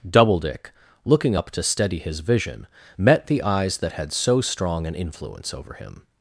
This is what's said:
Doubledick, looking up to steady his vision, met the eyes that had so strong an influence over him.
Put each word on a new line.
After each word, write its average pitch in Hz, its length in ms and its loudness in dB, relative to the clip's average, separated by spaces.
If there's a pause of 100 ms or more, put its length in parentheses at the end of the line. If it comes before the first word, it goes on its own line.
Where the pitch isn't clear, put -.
Doubledick, 90 640 4 (340)
looking 139 300 4
up - 180 0
to 85 120 -4
steady 90 360 0
his 78 220 -6
vision, 82 460 -2 (300)
met 120 300 4
the 147 160 0
eyes 98 360 0
that 82 140 -4
had 76 200 -8
so 123 280 2
strong 85 440 -2
an 80 100 -6
influence - 600 -8
over - 200 -14
him. - 320 -18 (140)